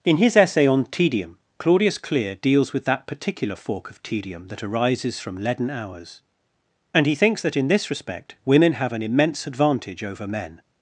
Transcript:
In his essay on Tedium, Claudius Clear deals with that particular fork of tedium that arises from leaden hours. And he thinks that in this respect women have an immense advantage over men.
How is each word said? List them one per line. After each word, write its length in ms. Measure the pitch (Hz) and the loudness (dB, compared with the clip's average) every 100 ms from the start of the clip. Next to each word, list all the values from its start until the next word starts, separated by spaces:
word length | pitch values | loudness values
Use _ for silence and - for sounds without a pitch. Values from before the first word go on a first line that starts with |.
In 140 | - 147 | 4 4
his 180 | 233 | 6
essay 300 | 214 190 160 | 6 4 4
on 200 | 139 135 | 4 4
Tedium, 520 | 123 - 170 110 85 87 _ _ | 0 0 0 0 -6 -14 _ _
Claudius 400 | 160 180 208 - | 2 4 2 -2
Clear 340 | - 147 98 | -4 -2 -2
deals 400 | 95 139 139 135 | -2 2 2 2
with 120 | 139 | -2
that 200 | 131 135 | -2 -4
particular 500 | - 143 - 202 113 | -6 -8 -8 -6 -8
fork 360 | 95 - 98 - | -6 -8 -8 -10
of 100 | - | -18
tedium 460 | - 110 95 85 92 | -6 -6 -6 -12 -12
that 160 | 104 | -10
arises 560 | 104 113 123 127 127 - | -6 0 0 0 -4 -8
from 180 | - 92 | -10 -6
leaden 340 | 110 123 123 | -6 -4 -6
hours. 520 | 135 104 87 85 - _ _ _ _ _ _ _ | -6 -12 -14 -18 -20 _ _ _ _ _ _ _
And 120 | 170 147 | 0 2
he 80 | |
thinks 280 | 147 214 220 | 2 2 2
that 160 | 165 143 | -2 -2
in 120 | 135 | 2
this 220 | 202 - | 0 0
respect 460 | 143 - 87 - - 131 | -8 -8 -12 -14 -10 4
women 280 | 143 170 | 6 6
have 200 | 120 127 | 2 -4
an 80 | 113 | -4
immense 460 | 110 127 160 143 - | -2 2 2 -2 -10
advantage 560 | 123 147 127 - 92 | 0 0 0 -4 -10
over 240 | 104 98 101 | -10 -8 -8
men. 340 | 107 82 82 _ _ | -8 -8 -14 _ _